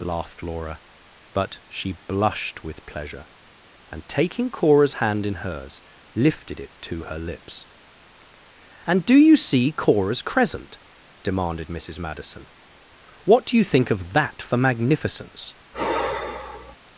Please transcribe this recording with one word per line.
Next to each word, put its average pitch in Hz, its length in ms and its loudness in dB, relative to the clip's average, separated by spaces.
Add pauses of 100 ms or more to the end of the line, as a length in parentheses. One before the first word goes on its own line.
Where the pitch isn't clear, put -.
laughed 85 400 -6
Laura; 82 380 -8 (540)
but 95 340 -4
she - 300 -8 (100)
blushed - 560 -2
with 78 220 -12
pleasure, 71 420 -12 (640)
and 80 160 -12
taking 185 420 -2
Cora's 147 460 4
hand 104 300 0
in 101 100 -2
hers 78 460 -8 (340)
lifted 113 440 0
it 69 120 -14 (100)
to 82 220 -8
her 80 160 -10
lips. - 480 -12 (1200)
"And 180 180 2
do 247 100 6
you 311 200 10
see 135 360 2
Cora's 104 500 2
crescent?" - 580 -2 (420)
demanded 85 480 -2
Missus 82 300 -10
Madison. 78 480 -10 (760)
"What - 200 6
do 233 120 2
you 214 60 6
think 127 260 4
of 92 240 -2
that 143 280 0
for - 160 0
magnificence? - 1000 -2 (1400)